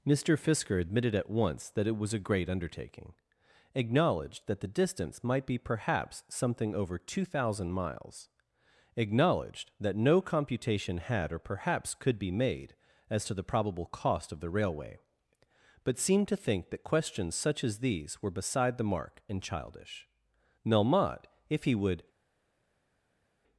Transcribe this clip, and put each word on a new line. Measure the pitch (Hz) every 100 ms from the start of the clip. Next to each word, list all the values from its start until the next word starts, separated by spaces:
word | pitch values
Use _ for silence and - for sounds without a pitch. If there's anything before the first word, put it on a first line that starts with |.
Mister | - 143 -
Fisker | 151 - 156 - 92
admitted | 85 107 120
at | 101 -
once | 110 98 64 -
that | - 104
it | 110
was | 104
a | 110
great | 92 98 87
undertaking, | 92 85 - 64 - - - _ _ _ - _
acknowledged | 135 113 127 165 90 71 - -
that | 101
the | 95
distance | 139 185 - 80 -
might | 120 135
be | 135 123
perhaps | - 113 - 131 - - _
something | - 123 117 107
over | 98 90 90
two | - -
thousand | 185 147 120 101 87
miles, | 92 85 64 - - - _ _ _ _ _ _
acknowledged | - 107 113 170 98 55 - - _
that | 101
no | 98 123 180
computation | 185 160 143 120 - 104 - 87
had | - 113 78
or | 82
perhaps | - 98 - 170 -
could | - 135 110
be | 98
made | 95 131 71 67 - _ _ _
as | 107
to | -
the | 95
probable | 90 117 104 87
cost | 85 - 143 120 -
of | 80
the | 85
railway; | 98 101 76 60 50 _ _ _ _ _ _ _ _
but | - 127
seemed | - 196 202
to | 202
think | - 98 -
that | -
questions | - 156 156 - 85
such | - 151 147
as | 131 104
these | 127 87 73 -
were | 101
beside | 87 - 135 123 123
the |
mark | 107 90 - - -
and | 95
childish. | - 85 58 - - - - _ _ _ _ _
Melmotte, | 110 110 110 185 107 62 - _ _
if | 151
he | 147
would | 113 98 85 - _ _ _ _ _ _ _ _ _ _ _ _ _ _